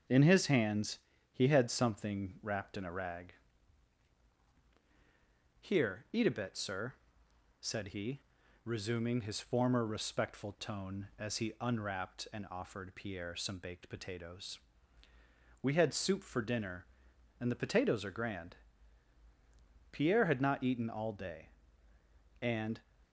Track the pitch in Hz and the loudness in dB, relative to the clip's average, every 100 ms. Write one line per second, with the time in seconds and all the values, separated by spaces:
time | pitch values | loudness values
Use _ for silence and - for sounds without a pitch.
0 | _ 127 147 185 - 143 107 104 107 - | _ 8 10 8 6 4 4 0 -2 -6
1 | _ _ _ - 127 147 117 - 120 101 | _ _ _ 2 6 6 4 2 2 2
2 | 104 101 98 90 107 101 - - 92 90 | -4 -2 -4 -6 -4 -4 -4 -8 -6 -6
3 | 90 87 87 - _ _ _ _ _ _ | -6 -8 -12 -20 _ _ _ _ _ _
4 | _ _ _ _ _ _ _ _ _ _ | _ _ _ _ _ _ _ _ _ _
5 | _ _ _ _ _ _ - 190 113 95 | _ _ _ _ _ _ 0 4 4 0
6 | - 220 208 107 95 - - 95 120 - | -4 2 2 0 -6 -6 -6 -6 -6 -10
7 | _ _ _ _ _ _ - 113 95 104 | _ _ _ _ _ _ -6 -6 -6 -6
8 | 107 139 _ _ _ - 110 113 101 117 | -6 -6 _ _ _ -14 -4 -4 0 0
9 | 117 123 107 101 - 120 123 123 110 107 | 0 0 -2 -8 -2 2 4 2 2 -4
10 | - - 110 - 104 - - 104 95 98 | -4 -2 -4 -4 -12 -10 -8 -8 -6 -8
11 | 101 - 107 - 110 - 120 117 101 95 | -10 -8 -6 -4 -4 -2 -2 -2 -2 -4
12 | 92 - - 110 95 90 92 101 92 - | -6 -10 -12 -10 -8 -10 -8 -10 -12 -10
13 | 101 92 87 87 - 92 90 87 - 104 | -8 -6 -6 -6 -8 -8 -10 -12 -12 -12
14 | - 90 85 92 - - _ _ _ - | -10 -10 -10 -12 -14 -14 _ _ _ -20
15 | - - - _ - - 131 151 160 - | -20 -20 -20 _ -20 -4 0 4 4 4
16 | - 196 - 127 107 120 98 90 - - | 0 0 0 -2 0 -2 -2 -8 -12 -20
17 | - _ - _ 120 117 - 202 254 117 | -20 _ -20 _ -4 -2 2 2 2 0
18 | 101 92 117 92 85 - - _ - - | -2 -4 -4 -4 -10 -18 -20 _ -20 -20
19 | _ _ - _ - - - - - - | _ _ -20 _ -20 -20 -20 -20 -18 0
20 | 147 220 185 131 139 139 127 120 113 107 | 2 4 4 4 2 2 0 0 -2 -4
21 | 110 98 95 80 - - - _ - - | -4 -4 -8 -10 -16 -20 -20 _ -20 -20
22 | _ - _ - 120 113 110 110 _ _ | _ -20 _ -6 -2 -2 -2 -6 _ _
23 | _ | _